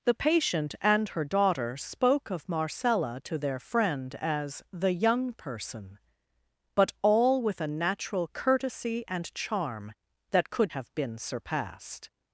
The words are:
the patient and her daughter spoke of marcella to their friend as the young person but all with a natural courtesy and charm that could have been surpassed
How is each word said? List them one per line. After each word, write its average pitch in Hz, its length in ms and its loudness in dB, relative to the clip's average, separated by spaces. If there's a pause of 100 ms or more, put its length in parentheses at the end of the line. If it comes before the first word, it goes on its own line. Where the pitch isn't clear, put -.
the 240 100 4
patient 277 640 2
and 208 280 4
her 160 140 -4
daughter 147 540 2
spoke - 540 0
of 175 180 -6
marcella 160 760 0
to 160 120 -4
their 135 220 -2
friend 143 560 -2
as 147 560 -4
the 185 220 0
young 233 400 0
person 107 680 -10 (760)
but 196 180 4 (100)
all 240 400 4
with 214 200 -2
a 156 60 0
natural 170 600 -2
courtesy 240 800 0
and 175 280 -6
charm 117 580 -4 (380)
that 180 180 2
could - 240 0
have - 240 -8
been 123 240 -2
surpassed - 920 -6 (220)